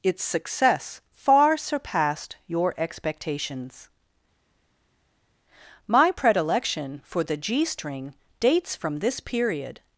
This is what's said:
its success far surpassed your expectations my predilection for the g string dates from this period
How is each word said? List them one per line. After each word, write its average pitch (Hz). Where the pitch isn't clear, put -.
its 185
success -
far 294
surpassed 160
your 170
expectations 143
my 285
predilection 160
for 170
the 156
g 240
string 139
dates 320
from 147
this 220
period 185